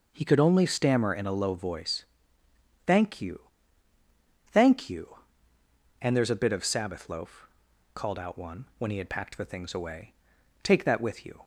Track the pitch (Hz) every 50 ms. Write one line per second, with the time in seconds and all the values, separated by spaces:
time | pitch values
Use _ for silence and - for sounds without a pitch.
0 | _ _ _ - 151 - 151 135 147 170 185 185 180 - - - - 139 131 120
1 | 110 101 87 95 101 98 98 98 98 98 92 87 95 90 85 80 80 - - -
2 | - _ _ _ _ _ _ _ _ _ _ _ _ _ _ _ _ - 180 208
3 | 220 202 - - - 90 80 - _ _ _ _ _ _ _ _ _ _ _ _
4 | _ _ _ _ _ _ _ _ _ _ - 202 240 269 254 - - - 90 82
5 | 80 - - - _ _ _ _ _ _ _ _ _ _ _ _ _ _ _ _
6 | - 123 123 123 117 107 117 101 123 113 104 90 - - - 120 107 98 85 -
7 | - - 87 82 87 - - - - _ _ _ _ _ _ _ _ _ _ -
8 | - 107 95 92 90 87 - - 87 82 82 95 131 _ _ _ 120 107 104 98
9 | 92 - - 92 98 - - - 101 - - 92 90 90 - 92 85 82 80 82
10 | 101 - _ _ _ _ _ _ _ _ _ _ _ - 196 - - 147 117 104
11 | 117 110 95 - - - - - -